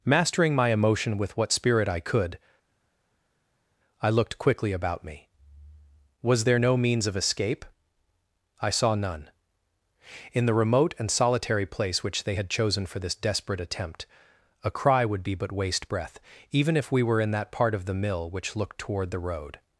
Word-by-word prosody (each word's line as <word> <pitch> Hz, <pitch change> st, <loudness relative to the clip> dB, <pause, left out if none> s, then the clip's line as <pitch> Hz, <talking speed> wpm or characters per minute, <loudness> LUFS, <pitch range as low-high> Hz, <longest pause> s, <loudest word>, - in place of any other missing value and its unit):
Mastering 160 Hz, +2 st, +4 dB
my 125 Hz, -2 st, +4 dB
emotion 110 Hz, 0 st, +2 dB
with 100 Hz, 0 st, -5 dB
what 110 Hz, -1 st, 0 dB
spirit 115 Hz, -4 st, +4 dB
I 90 Hz, -4 st, -2 dB
could, -, -, -2 dB, 1.6 s
I 110 Hz, -, +3 dB
looked 110 Hz, -2 st, +1 dB
quickly 115 Hz, -6 st, +1 dB
about 85 Hz, -2 st, -4 dB
me. 75 Hz, -1 st, -15 dB, 0.9 s
Was 120 Hz, -1 st, +2 dB
there 120 Hz, 0 st, +5 dB
no 125 Hz, +1 st, +4 dB
means 120 Hz, -3 st, +2 dB
of 100 Hz, -, -4 dB
escape? 95 Hz, -, 0 dB, 0.9 s
I -, -, -1 dB
saw 110 Hz, -2 st, +3 dB
none. 90 Hz, -7 st, -5 dB, 1.0 s
In 120 Hz, -1 st, +1 dB
the 115 Hz, -, +3 dB
remote 125 Hz, +9 st, +4 dB
and 110 Hz, -3 st, -3 dB
solitary 120 Hz, -4 st, +2 dB
place 90 Hz, 0 st, -2 dB
which 100 Hz, -2 st, -2 dB
they 105 Hz, -2 st, -3 dB
had 100 Hz, -2 st, -4 dB
chosen 105 Hz, -3 st, +1 dB
for 90 Hz, +3 st, -8 dB
this 90 Hz, -2 st, -3 dB
desperate 100 Hz, -3 st, -2 dB
attempt, 85 Hz, -1 st, -7 dB, 0.6 s
a -, -, -2 dB
cry 130 Hz, -4 st, +4 dB
would 105 Hz, -4 st, -3 dB
be 100 Hz, 0 st, -3 dB
but 100 Hz, +2 st, -6 dB
waste 95 Hz, -2 st, -1 dB
breath, -, -, -6 dB, 0.3 s
even 145 Hz, +3 st, +3 dB
if 145 Hz, -, 0 dB
we 130 Hz, -2 st, +4 dB
were 115 Hz, -1 st, +2 dB
in 105 Hz, 0 st, 0 dB
that 105 Hz, 0 st, -3 dB
part 115 Hz, -3 st, +1 dB
of 95 Hz, -3 st, -4 dB
the 100 Hz, -, -4 dB
mill 95 Hz, -4 st, -3 dB
which 95 Hz, 0 st, -6 dB
looked -, -, -5 dB
toward 95 Hz, -3 st, -4 dB
the 95 Hz, -, -4 dB
road. 80 Hz, -5 st, -8 dB
105 Hz, 175 wpm, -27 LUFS, 95-120 Hz, 1.6 s, there